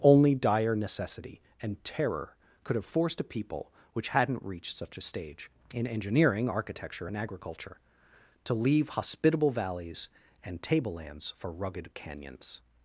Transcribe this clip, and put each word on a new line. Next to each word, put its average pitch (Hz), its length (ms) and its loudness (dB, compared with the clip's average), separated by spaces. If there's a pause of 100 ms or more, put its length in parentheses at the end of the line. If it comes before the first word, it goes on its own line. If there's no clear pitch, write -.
Only 143 340 10
dire 113 400 2
necessity - 640 -4 (200)
and 101 220 -6
terror 95 520 -2 (280)
could 120 120 0
have 107 100 -2
forced 165 340 0
a - 40 -4
people - 480 -8 (220)
which - 160 -4
hadn't 127 360 2
reached 92 340 -8
such - 200 -10
a 95 40 -8
stage - 500 -6 (220)
in 120 140 -2
engineering, 113 640 2
architecture, 95 580 -6
and 104 100 -6
agriculture, 101 640 -8 (640)
to 123 100 0
leave 139 360 4
hospitable 151 600 2
valleys 90 600 -4 (340)
and 90 180 -8
tablelands 82 720 -2
for 90 180 -8
rugged 92 420 -8
canyons. 71 680 -10 (220)